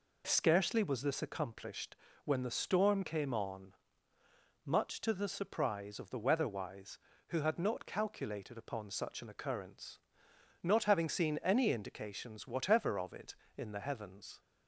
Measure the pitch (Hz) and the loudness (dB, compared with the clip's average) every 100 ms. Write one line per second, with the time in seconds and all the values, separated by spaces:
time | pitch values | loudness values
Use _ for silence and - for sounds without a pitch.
0 | _ _ - - 170 170 185 226 165 131 | _ _ -2 2 6 4 4 0 0 0
1 | 143 - - - 131 - 110 - - - | 0 -2 -6 -4 -4 -4 -10 -8 -10 -14
2 | - - - 131 127 - - 180 202 202 | -20 -12 0 2 2 -2 2 6 6 4
3 | 190 160 143 120 98 95 95 _ _ _ | 0 -2 0 0 -2 -6 -12 _ _ _
4 | _ _ _ _ _ _ 139 165 - - | _ _ _ _ _ _ 2 2 2 -4
5 | - 185 202 - - - 131 104 101 104 | -2 0 -2 -4 -6 0 0 0 -6 -8
6 | 107 123 113 156 131 95 90 98 98 - | -6 0 2 4 2 0 -4 -8 -14 -18
7 | _ _ _ 165 147 156 190 - - - | _ _ _ 0 0 2 0 0 -4 -2
8 | 214 - 120 104 - 110 - 117 104 - | -2 -2 -4 -4 -6 -14 -6 -6 -4 -4
9 | 127 - 117 - 143 117 95 - - - | -4 -6 -10 -6 -2 -2 -4 -12 -16 -16
10 | _ _ - - - _ 170 220 214 180 | _ _ -20 -20 -20 _ 2 4 6 4
11 | 165 - 156 151 175 226 240 117 113 - | 4 2 2 2 4 4 4 2 -2 -6
12 | 107 101 120 107 - 127 - 220 127 101 | -6 -6 -10 -10 -4 -2 4 4 4 0
13 | 92 110 - - _ - 110 104 123 120 | -2 -8 -12 -16 _ -8 -6 -4 -4 -6
14 | 98 98 - - _ _ | -8 -12 -16 -16 _ _